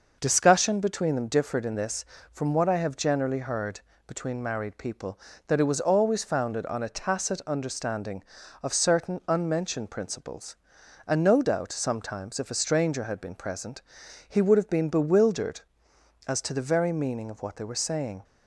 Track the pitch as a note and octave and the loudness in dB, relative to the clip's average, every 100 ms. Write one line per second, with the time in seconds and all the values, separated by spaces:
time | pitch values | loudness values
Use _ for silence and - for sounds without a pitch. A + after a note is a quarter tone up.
0 | _ _ C3+ - F3 F#3 - G#3 G3 - | _ _ 0 6 8 8 4 2 0 0
1 | E3+ C3+ A#2 D3 C#3 C3 A2+ G#2+ G#2+ - | 0 0 2 2 2 -2 -2 -2 -2 -6
2 | - - - - D3 D3+ F3 F3+ E3 C3+ | -10 -20 -20 -4 0 2 2 2 0 0
3 | D#3 C#3+ C3+ C3 B2+ A#2 G#2 G2+ _ _ | 0 2 0 -2 -4 -4 -4 -8 _ _
4 | - - C3+ B2 A#2+ A2+ G#2+ - B2 A2 | -16 -10 -6 -6 -4 -4 -6 -6 -8 -6
5 | G2 - - - - D3+ C#3+ C#3+ E3+ F#3+ | -8 -8 -18 -20 -2 2 2 2 4 4
6 | A3 A3 - C#3+ A#2+ A2+ - A#2+ A2+ - | 4 0 0 -2 0 -4 -4 -4 -4 -6
7 | - F#3+ - F#3+ - C#3+ C3 - B2 A2 | -4 -2 -2 -6 -4 -4 -4 -6 -4 -4
8 | G#2 F#2+ - - - - - - - E3+ | -6 -10 -12 -20 -20 -10 -4 0 2 2
9 | - F3+ - E3 E3+ D#3+ F#3 - G#2+ - | 0 -8 0 0 2 0 -2 -6 -6 -8
10 | F#2+ - - B1 - - _ - - - | -8 -8 -10 -12 -14 -18 _ -20 -20 -18
11 | - D#3 F3 B3+ G#3+ F#2+ F2+ - - A2+ | -2 2 6 4 4 0 -2 -4 -2 -4
12 | - G#2 F#2+ - C3 A#2 - D#3+ E3 C3+ | -6 -10 -8 -8 -6 -6 0 2 2 -2
13 | A2+ G2+ F2+ F#2+ G#2 F#2 G#2 C3 _ - | -4 -6 -8 -8 -8 -8 -10 -14 _ -20
14 | - - - G3+ F#3+ G#3+ - E3 D#3+ E3 | -20 -20 -2 0 6 4 4 0 2 2
15 | D3+ F#3+ A3+ F3 F#2 - _ _ _ _ | 4 6 6 2 -4 -6 _ _ _ _
16 | _ _ - C3+ - C3+ C3 E3 F3 D#3+ | _ _ -6 -4 -2 -4 2 2 2 0
17 | C#3 A#2 A2 G#2+ G#2 - G#2+ A#2+ - D#3+ | -2 -2 -6 -8 -8 -6 -6 -4 -2 -2
18 | C3 F#2+ - _ | -4 -6 -12 _